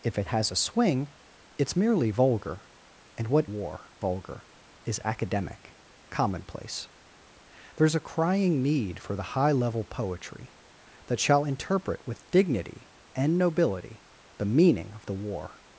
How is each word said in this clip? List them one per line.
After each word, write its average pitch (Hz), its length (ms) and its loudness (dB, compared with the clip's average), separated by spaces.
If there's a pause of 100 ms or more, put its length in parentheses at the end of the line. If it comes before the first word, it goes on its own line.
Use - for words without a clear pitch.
If 117 140 -2
it 98 100 -2
has 110 240 0
a 92 100 -2
swing, 143 480 0 (480)
it's - 180 0
merely 190 360 4
vulgar, 107 520 2 (540)
and 113 100 -4
what 143 180 2
war 101 560 -8
vulgar 92 460 -6 (360)
is 120 220 -6
academic, 101 720 -4 (340)
commonplace. - 800 -4 (880)
There's 156 220 4
a - 120 -4
crying 175 540 2
need 127 380 -2
for 101 160 -6
the 92 140 -6
high 143 200 2
level 120 320 0
poetry - 760 -8 (500)
that 120 120 -2
shall 143 240 4
interpret 147 640 -2
with - 240 -10
dignity 180 600 0 (240)
and 147 220 2
nobility 156 680 0 (340)
the 110 80 -2
meaning 107 480 4
of 107 120 -16
the 98 100 -4
war." 98 500 -8 (140)